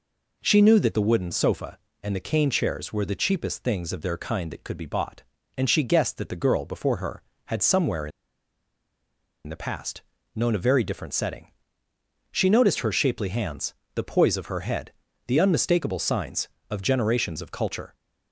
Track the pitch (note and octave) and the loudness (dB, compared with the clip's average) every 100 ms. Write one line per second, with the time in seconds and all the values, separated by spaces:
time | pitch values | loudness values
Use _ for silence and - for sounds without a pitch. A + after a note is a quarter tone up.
0 | _ _ _ _ - G#3 G#3 A3 B2 A2 | _ _ _ _ 2 6 8 6 4 2
1 | G#2 A#2 F2+ - C#3 F#2+ - - _ _ | 2 2 0 0 0 0 -6 -12 _ _
2 | G#2 G2 - D#3 D3 - G#2+ D2 - G#2+ | -4 -4 0 2 2 2 0 -2 -4 -2
3 | F#2+ G2 - - F#2 - B2+ G2 E2+ F2+ | -2 -2 -2 -2 -2 -4 -2 -2 -2 -4
4 | F2+ E2+ - A2 E2+ - - F2 D#2+ G2+ | -4 -4 -4 -4 -4 -8 -8 -8 -4 -4
5 | E2 - _ _ _ - C3 - B2 E3+ | -4 -8 _ _ _ -4 0 0 2 2
6 | C#3+ - G#2 F2 C3+ F#2+ D2+ F#2 C#3 G#2+ | 2 -4 -8 0 2 2 -2 -2 -2 0
7 | F2+ - _ _ - A2 - G3 D3+ E2 | -4 -8 _ _ -6 -2 0 2 2 -2
8 | D2+ - _ _ _ _ _ _ _ _ | -4 -10 _ _ _ _ _ _ _ _
9 | _ _ _ _ D2+ D#2+ - F2+ - - | _ _ _ _ -12 -8 -6 -6 -8 -14
10 | _ _ _ A2+ A#2+ G#2 A2+ C3+ G2+ F#2+ | _ _ _ -2 0 2 2 2 0 -4
11 | D#2+ - G2+ D2 - _ _ _ _ _ | -6 -4 -4 -6 -16 _ _ _ _ _
12 | _ _ _ - F#3 A3 A3+ - A2+ - | _ _ _ 0 4 6 4 2 -2 0
13 | C3+ - G2 A2 F#2 C#2+ - _ _ - | 0 0 -2 -2 -4 -6 -10 _ _ -8
14 | - - C#3+ F#2 E2+ F2+ F#2 F#2+ - _ | -2 4 4 2 -4 -6 -2 -4 -6 _
15 | _ _ - B2 G3 D3+ - F3 A#2+ F#2 | _ _ -2 2 4 2 2 0 0 -4
16 | - A#2 C#2 - - _ _ G#2 F#2+ C3 | -2 -2 -2 -8 -10 _ _ -4 0 2
17 | G#2+ A#2+ - D#2+ E2 - G#2+ - - _ | 2 0 -2 -6 -10 -6 -6 -6 -12 _
18 | _ _ _ | _ _ _